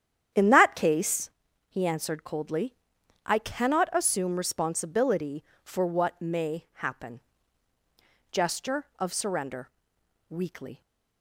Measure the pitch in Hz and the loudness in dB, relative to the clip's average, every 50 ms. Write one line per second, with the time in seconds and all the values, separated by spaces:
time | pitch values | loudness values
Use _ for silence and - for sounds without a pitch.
0 | _ _ _ _ _ _ _ 208 196 202 254 311 392 - - - - 170 156 156 | _ _ _ _ _ _ _ 4 6 8 8 8 8 6 4 0 2 2 2 2
1 | 208 - - - - - _ _ _ _ _ _ _ _ _ 190 185 170 160 151 | 0 -2 -4 -4 -6 -10 _ _ _ _ _ _ _ _ _ -2 -2 -2 -2 -4
2 | - - 160 151 _ - - 151 151 151 156 160 214 262 _ _ _ _ _ _ | -4 -6 -8 -8 _ -8 -6 -6 -4 -4 -4 -4 -4 -4 _ _ _ _ _ _
3 | _ _ _ _ _ - 214 220 - - - - 240 254 294 320 359 - - 349 | _ _ _ _ _ 0 0 0 0 -6 -4 -2 0 2 4 2 2 2 0 0
4 | 339 - - 208 185 180 180 180 175 - - - 165 160 170 - - 165 160 220 | 0 0 -2 0 -2 -2 -2 -2 -4 -4 -4 -2 -2 -2 -2 -4 -8 -2 0 0
5 | 262 285 208 165 151 143 139 151 _ _ _ _ _ - - 185 185 175 170 175 | 2 2 2 0 0 -6 -8 -10 _ _ _ _ _ -8 -2 0 0 2 2 0
6 | 175 175 - _ 170 165 170 170 165 156 156 165 _ _ _ - - 135 127 _ | 0 0 -2 _ -6 -4 -2 -2 -2 -2 -4 -8 _ _ _ -8 -8 -8 -8 _
7 | - 120 120 117 _ _ _ _ _ _ _ _ _ _ _ _ _ _ _ _ | -14 -14 -14 -16 _ _ _ _ _ _ _ _ _ _ _ _ _ _ _ _
8 | _ _ _ _ _ _ - 190 175 165 - - - 262 269 294 - _ _ - | _ _ _ _ _ _ 0 0 0 0 -2 -6 -4 -4 -4 -4 -6 _ _ -6
9 | 185 175 - - - 208 185 156 139 135 127 127 123 _ _ _ _ _ _ _ | -6 -4 -4 -4 -4 -2 -2 -2 -4 -4 -8 -10 -12 _ _ _ _ _ _ _
10 | _ _ _ _ _ _ 160 170 185 160 - - 139 - 120 - _ _ _ _ | _ _ _ _ _ _ -6 -6 -6 -6 -6 -12 -14 -14 -14 -16 _ _ _ _
11 | _ _ _ _ | _ _ _ _